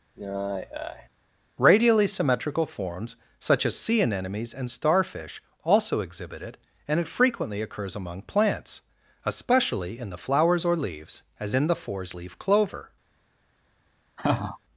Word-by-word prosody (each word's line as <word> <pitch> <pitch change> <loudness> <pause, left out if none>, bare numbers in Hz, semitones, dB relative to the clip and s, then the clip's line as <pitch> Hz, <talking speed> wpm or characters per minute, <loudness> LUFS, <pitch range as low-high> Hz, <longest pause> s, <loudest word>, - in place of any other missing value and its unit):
Radially 220 -1 +7
symmetrical 150 +1 0
forms 95 - -7 0.2
such - - +3
as - - +2
sea 225 -1 +3
anemones 105 +1 -2
and 130 -2 -5
starfish 160 +10 0 0.2
also 210 - +4
exhibit 85 -2 -7
it - - -11 0.3
and 155 +3 +2
it 165 - -4
frequently 165 - +1
occurs 105 -3 -6
among 90 -1 -8
plants, 210 - 0 0.4
especially 115 - +1
in 120 -5 -7
the 90 - -9
flowers 165 - +2
or 175 0 +3
leaves, 80 - -6 0.2
as 105 +4 -1
in 135 +3 +3
the 175 - +3
fours 95 - -6
leaf 90 0 -12
clover. 200 0 +1
130 Hz, 120 wpm, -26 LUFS, -, 0.4 s, Radially